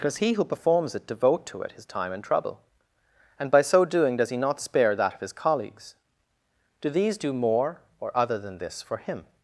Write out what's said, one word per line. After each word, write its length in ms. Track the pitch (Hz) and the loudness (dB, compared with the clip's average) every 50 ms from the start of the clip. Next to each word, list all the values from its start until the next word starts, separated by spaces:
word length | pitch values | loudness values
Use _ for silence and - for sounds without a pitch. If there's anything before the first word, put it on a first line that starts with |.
Does 160 | - 147 131 | -2 -4 -2
he 160 | - 208 226 233 | 0 0 0 0
who 100 | 208 170 | 0 -2
performs 520 | - 147 - - 165 170 175 165 123 - | -2 -4 -2 2 2 2 2 0 -4 -8
it 120 | 104 - | -10 -10
devote 380 | - 117 - - 127 156 170 - | -10 -4 2 2 2 2 2 -4
to 140 | - - 95 | -12 -12 -10
it 100 | - - - | -10 -10 -12
his 120 | - - | -16 -20
time 260 | - - 104 90 90 | -10 -6 -6 -6 -6
and 120 | 92 98 - | -6 -10 -4
trouble? 360 | - 151 - - - - _ _ _ _ _ _ _ _ _ _ _ _ _ _ _ _ _ | -2 -2 -2 -2 -4 -12 _ _ _ _ _ _ _ _ _ _ _ _ _ _ _ _ _
and 80 | 139 135 | 0 6
by 140 | 139 143 147 | 6 6 6
so 220 | - - 185 185 | 6 6 4 4
doing 320 | 160 175 175 156 131 123 | 4 2 2 2 2 2
does 120 | 120 117 117 | 0 0 0
he 80 | 127 | 0
not 240 | 123 135 139 143 - | -2 -2 -2 -4 -4
spare 340 | - - - 143 120 107 104 | -8 -2 2 2 2 4 2
that 200 | 101 101 95 - | 2 0 -2 -2
of 60 | - | -6
his 120 | - 98 | -12 -14
colleagues? 640 | - - - 160 156 135 107 104 104 104 - - - _ _ _ _ _ _ _ _ _ _ _ _ _ _ _ _ _ | -12 -4 -2 0 0 0 -4 -8 -14 -20 -20 -20 -20 _ _ _ _ _ _ _ _ _ _ _ _ _ _ _ _ _
Do 80 | - 151 | -6 -2
these 260 | 143 180 202 220 202 | 0 2 0 0 -2
do 160 | 208 - 143 | -2 -4 -4
more 480 | 135 127 120 113 110 117 131 156 175 - _ _ _ _ | -2 0 2 2 2 2 0 -2 -4 -10 _ _ _ _
or 160 | 117 107 - | -10 -2 0
other 240 | 123 120 113 117 104 | 0 0 2 0 -6
than 200 | 101 101 92 87 | -6 -10 -10 -8
this 240 | 90 82 - - | -10 -10 -10 -12
for 160 | - - 113 110 | -8 -8 -8 -8
him? 260 | - - 170 98 78 _ _ _ | -6 -10 -10 -10 -12 _ _ _